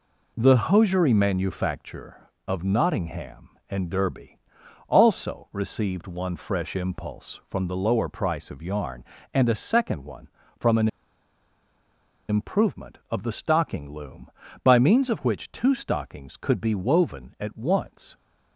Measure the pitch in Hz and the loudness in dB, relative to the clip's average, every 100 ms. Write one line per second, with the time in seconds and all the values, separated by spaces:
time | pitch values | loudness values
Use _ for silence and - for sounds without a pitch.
0 | _ _ _ - 123 127 104 202 214 190 | _ _ _ 4 6 6 6 4 4 4
1 | 160 107 101 92 95 - 85 69 - 78 | 4 4 4 2 -2 0 -4 -4 -10 -14
2 | 62 - _ _ - 95 95 107 170 143 | -14 -20 _ _ -6 -2 0 2 2 0
3 | 82 85 67 58 - _ _ 98 90 92 | -4 -6 -10 -14 -20 _ _ -4 -2 0
4 | 95 71 - _ _ _ - - - 143 | -2 -4 -18 _ _ _ -20 -20 0 4
5 | 233 - - - - 101 98 - 104 92 | 4 2 -8 -10 -10 -6 -4 -2 -2 -4
6 | 92 87 90 87 - 92 82 92 92 87 | -6 -4 -4 -4 -4 -4 -2 -4 -4 -4
7 | 80 57 - - _ 101 90 92 101 120 | -8 -10 -16 -18 _ -4 -2 0 2 2
8 | 82 - 95 78 - 69 85 101 73 62 | 0 -2 -2 -2 -8 -10 -4 -4 -4 -8
9 | - - - 135 120 107 - 233 233 80 | -16 -20 -4 2 2 0 0 0 0 -6
10 | 67 62 - _ _ _ 120 113 110 _ | -6 -14 -16 _ _ _ 2 4 2 _
11 | _ _ _ _ _ _ _ _ _ _ | _ _ _ _ _ _ _ _ _ _
12 | _ _ - 104 - - 220 - 64 - | _ _ -2 -2 0 0 0 -2 -16 -18
13 | _ 113 117 - - 160 160 85 71 73 | _ -6 -4 -6 0 0 0 -6 -8 -10
14 | 73 62 62 _ - - 131 123 135 247 | -12 -14 -20 _ -20 0 6 6 6 4
15 | 262 202 123 104 - - 262 262 - 90 | 2 0 0 -2 -6 -2 0 0 -2 -4
16 | 69 76 69 - - 110 110 104 95 165 | -4 -12 -14 -8 -2 0 0 0 2 2
17 | 143 69 64 _ 107 110 120 185 - _ | 0 -4 -14 _ -10 -6 -2 -2 -2 _
18 | - - _ _ _ | -18 -18 _ _ _